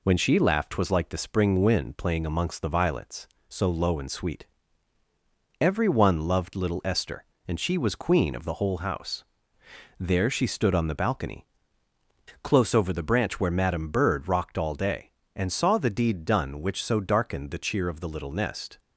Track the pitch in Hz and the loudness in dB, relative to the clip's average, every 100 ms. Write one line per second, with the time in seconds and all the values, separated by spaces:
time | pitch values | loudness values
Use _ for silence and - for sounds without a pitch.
0 | - 92 - 180 120 76 - - 87 92 | 2 2 4 4 4 2 -2 -4 0 0
1 | 85 - - 110 101 92 101 107 62 - | 0 -8 -2 2 4 4 4 2 0 -4
2 | 90 82 80 80 87 - 80 85 87 64 | -2 0 0 -2 -2 -4 -2 0 0 -2
3 | - - - _ _ - 95 82 87 78 | -10 -18 -18 _ _ -2 0 2 0 0
4 | 67 - 90 - - _ _ _ _ _ | -6 -6 -6 -6 -14 _ _ _ _ _
5 | _ _ _ _ _ _ 165 208 226 123 | _ _ _ _ _ _ 0 2 2 6
6 | 101 80 80 92 90 98 90 87 95 87 | 6 6 2 0 0 -4 -2 -2 -2 -4
7 | - - _ _ - 85 - 180 117 - | -6 -12 _ _ -6 -4 -2 0 0 -2
8 | - 175 82 62 80 80 101 90 95 82 | 2 2 2 -2 -6 -2 -2 -2 -4 -6
9 | - - _ _ _ _ - - - _ | -8 -12 _ _ _ _ -20 -20 -20 _
10 | 90 90 113 - 127 - 104 90 80 73 | 0 2 2 0 -2 2 2 2 0 -2
11 | 98 135 62 50 _ _ _ _ _ _ | -4 -4 -8 -10 _ _ _ _ _ _
12 | _ _ - - - 139 117 117 92 85 | _ _ -20 -16 2 4 6 2 2 -2
13 | 78 120 107 - 90 87 92 85 80 110 | 0 0 0 0 0 2 0 0 -2 0
14 | 135 73 71 90 85 - 80 76 98 82 | 2 0 0 -2 -2 -4 -4 -2 -4 -4
15 | - _ _ - 92 - 175 220 135 101 | -10 _ _ -6 -6 0 2 2 0 0
16 | 117 92 80 107 69 73 90 - - 110 | 0 0 0 0 0 -4 -4 -6 -2 -2
17 | 95 107 120 73 71 85 - 104 87 80 | 2 0 0 -6 -6 -8 -4 -2 -4 -4
18 | 85 78 69 82 87 - - - _ | -8 -8 -6 -4 -6 -8 -14 -18 _